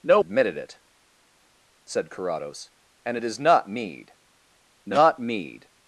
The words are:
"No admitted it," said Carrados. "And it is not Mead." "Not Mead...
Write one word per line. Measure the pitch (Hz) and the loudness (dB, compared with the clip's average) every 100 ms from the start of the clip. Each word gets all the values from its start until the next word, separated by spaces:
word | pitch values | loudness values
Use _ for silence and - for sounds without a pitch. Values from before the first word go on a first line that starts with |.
"No | - 208 | 6 4
admitted | 175 101 120 | 4 2 2
it," | 71 64 - _ _ _ _ _ _ _ _ _ _ | -2 -12 -18 _ _ _ _ _ _ _ _ _ _
said | - - - | -8 -6 -6
Carrados. | - 90 78 73 - - _ _ _ | -6 -6 -4 -8 -14 -20 _ _ _
"And | 120 | -8
it | 120 | -6
is | 117 110 | -6 0
not | 147 156 98 | 4 4 2
Mead." | 113 104 64 - _ _ _ _ _ _ _ | -8 -8 -10 -20 _ _ _ _ _ _ _
"Not | - 139 160 - | -4 4 4 2
Mead... | 117 110 73 58 _ _ | -6 -6 -6 -14 _ _